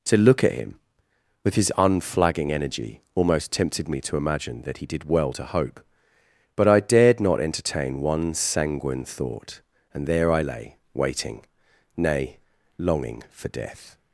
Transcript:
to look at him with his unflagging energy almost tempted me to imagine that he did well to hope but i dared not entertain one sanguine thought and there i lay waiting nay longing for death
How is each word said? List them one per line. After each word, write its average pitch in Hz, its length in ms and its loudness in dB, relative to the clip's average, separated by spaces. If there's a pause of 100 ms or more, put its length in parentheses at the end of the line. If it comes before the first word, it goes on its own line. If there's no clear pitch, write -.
to 113 120 4
look 117 260 6
at - 100 2
him 57 260 -10 (640)
with 98 100 0
his 101 220 2
unflagging 87 720 2
energy 67 520 -6 (120)
almost 87 380 2
tempted 80 360 -2
me 69 140 -4
to - 140 -4
imagine 71 460 -4
that - 160 -10
he 78 80 -10
did 76 220 -8
well 76 240 2
to 73 120 -10
hope - 360 -4 (760)
but 104 120 4
i 104 120 8
dared 120 400 6
not 95 200 2
entertain 69 640 -4
one 78 320 0
sanguine 69 720 -2
thought - 580 -10 (320)
and 71 120 -6
there 82 260 2
i 80 100 2
lay 60 380 -6 (160)
waiting 67 520 -4 (520)
nay 73 420 -2 (380)
longing 65 540 -4
for - 180 -12
death - 480 -12 (160)